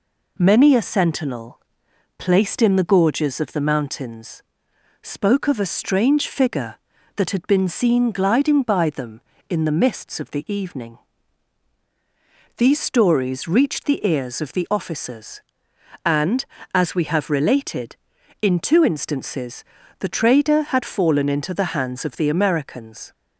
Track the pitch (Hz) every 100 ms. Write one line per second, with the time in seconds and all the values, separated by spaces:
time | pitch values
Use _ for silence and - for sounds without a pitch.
0 | _ _ _ - 180 220 294 254 - 208
1 | 170 - 147 123 117 - _ _ _ _
2 | _ _ - 180 208 - 214 190 175 190
3 | 165 - 147 - 147 151 147 151 143 -
4 | 123 113 110 - _ _ _ _ _ _
5 | - - 202 277 - 226 196 - - 190
6 | 247 294 - - 254 151 117 - _ _
7 | _ - 196 185 - 196 185 - 247 240
8 | 240 196 190 240 294 294 247 190 160 147
9 | 117 107 _ _ _ 165 156 151 247 -
10 | - - 131 147 143 202 185 135 117 113
11 | _ _ _ _ _ _ _ _ _ _
12 | _ _ _ _ _ - 247 294 - 247
13 | 196 147 127 131 - 196 277 - - 285
14 | 196 151 127 - 143 - 180 208 - 156
15 | - 113 - - _ _ _ _ _ -
16 | 170 151 151 254 - - - 185 175 180
17 | 156 160 - 143 160 277 - - 117 -
18 | _ _ _ _ 208 175 - 339 302 151
19 | - 139 - 143 123 - - _ _ _
20 | 180 - 226 277 285 302 294 254 - -
21 | 170 143 143 143 139 180 180 160 127 127
22 | 143 - 151 165 202 165 139 123 113 113
23 | - _ _